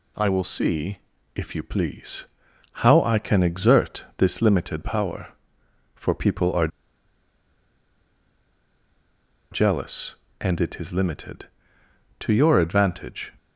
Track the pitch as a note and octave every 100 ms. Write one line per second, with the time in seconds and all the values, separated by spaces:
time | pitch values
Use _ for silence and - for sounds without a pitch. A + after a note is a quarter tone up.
0 | _ - G#2 F#2+ F2+ - D#3+ D#2 D#2 G#2
1 | _ _ _ - - D#2+ - G#2 D#2+ -
2 | - - - _ _ _ _ - A#2 D#3+
3 | A#2 A2 - G2 F2 F2 G#2 B2+ - -
4 | - - F#2 - A2+ F#2+ - D#2+ - G#2+
5 | G2 F2 - _ _ _ _ _ _ _
6 | - D#2 G#2+ - F2+ F2 D#2+ _ _ _
7 | _ _ _ _ _ _ _ _ _ _
8 | _ _ _ _ _ _ _ _ _ _
9 | _ _ _ _ _ - G#2+ D#2 - -
10 | - - _ _ F#2+ E2+ E2 - E2 F2
11 | F#2 D2+ - - - _ _ _ _ _
12 | _ _ - G#2+ D#3 A#2+ E2 G2+ G2 -
13 | C2 - - _ _